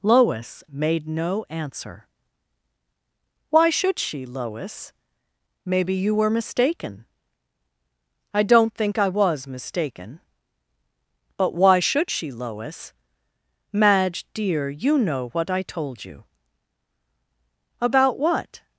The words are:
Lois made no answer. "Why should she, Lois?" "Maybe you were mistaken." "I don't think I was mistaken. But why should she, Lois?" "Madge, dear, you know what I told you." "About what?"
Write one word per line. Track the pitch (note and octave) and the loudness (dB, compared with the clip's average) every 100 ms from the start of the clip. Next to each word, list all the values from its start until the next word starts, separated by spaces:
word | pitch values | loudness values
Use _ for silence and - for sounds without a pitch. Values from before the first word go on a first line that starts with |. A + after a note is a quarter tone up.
Lois | G3+ B3 A3 A2+ A#2+ - - | 6 6 4 0 -8 -18 -12
made | C#3 D#3 E3 D#3 | -2 0 0 -2
no | D#3+ E3+ G3+ - | -4 -2 -4 -4
answer. | E3 D3 - G#2+ F#2 _ _ _ _ _ _ _ _ _ _ _ _ _ _ _ | -6 -6 -8 -12 -14 _ _ _ _ _ _ _ _ _ _ _ _ _ _ _
"Why | D#4 E4 | 4 4
should | - F#4 F#4 | 2 -2 -2
she, | - C#3+ B2+ | -6 -8 -8
Lois?" | B2+ A#2 G#2+ G3 - - _ _ _ _ _ _ _ | -6 -6 -6 -8 -12 -18 _ _ _ _ _ _ _
"Maybe | F#3 F#3 F3+ | -2 0 0
you | F#3+ G3+ | 0 0
were | G#3+ G#3+ | 2 2
mistaken." | A3+ - - C4 E4 B2 G2 - _ _ _ _ _ _ _ _ _ _ _ _ | 0 -2 0 0 0 -10 -12 -20 _ _ _ _ _ _ _ _ _ _ _ _
"I | G#3 | -2
don't | G#3 A#3 A3+ | 6 6 6
think | - G#3 G#3 | 0 -2 0
I | G3 | 0
was | F#3+ G3 D3 C3+ | 2 2 0 -6
mistaken. | B2+ - F3+ D3+ - F#2+ D3+ _ _ _ _ _ _ _ _ _ _ _ - | -12 -6 -4 -4 -6 -16 -16 _ _ _ _ _ _ _ _ _ _ _ -2
But | F#3 | -2
why | E3+ F#3+ F#3 | 4 6 6
should | - C#4 F4 | 4 0 -2
she, | - D#3 | -4 -6
Lois?" | A#2+ B2 G#2+ A#2 - - _ _ _ _ _ _ _ _ | -6 -6 -6 -10 -12 -18 _ _ _ _ _ _ _ _
"Madge, | G3+ G#3+ G3 F#3 F3 - | 2 4 4 2 -4 -10
dear, | - G3+ D#3 C#3 | -4 -2 0 -2
you | D3 A#3+ D4+ | -2 0 2
know | G3 C3+ B2 | 2 -2 -2
what | E3 E3 | -4 -2
I | F#3 | -4
told | F#3 - D3 A#2+ | -4 -6 -6 -8
you." | F#2+ C#2+ - _ _ _ _ _ _ _ _ _ _ _ _ _ _ _ | -14 -16 -20 _ _ _ _ _ _ _ _ _ _ _ _ _ _ _
"About | A#3+ C4+ C4+ - | 0 4 2 2
what?" | D4+ D4 - - _ | 0 0 -4 -18 _